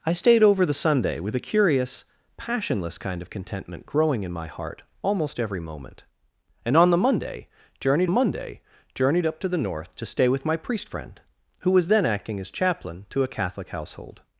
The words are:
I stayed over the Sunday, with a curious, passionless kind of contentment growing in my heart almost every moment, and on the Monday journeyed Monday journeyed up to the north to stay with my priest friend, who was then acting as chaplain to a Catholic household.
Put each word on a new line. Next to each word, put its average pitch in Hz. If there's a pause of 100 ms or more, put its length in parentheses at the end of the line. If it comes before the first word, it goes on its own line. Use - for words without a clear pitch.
I 175
stayed 226
over 202
the 147
Sunday, 107
with 101
a -
curious, 151 (300)
passionless 123
kind 90
of 87
contentment 90
growing 143
in 90
my 82
heart - (220)
almost 180
every 101
moment, 78 (600)
and 123
on 175
the 175
Monday 139 (300)
journeyed 160
Monday 165 (300)
journeyed 160
up 156
to 190
the 175
north 90
to -
stay 127
with 135
my 160
priest -
friend, 64 (380)
who 185
was 180
then 202
acting 107
as 95
chaplain 98
to 135
a 127
Catholic 92
household. 76 (200)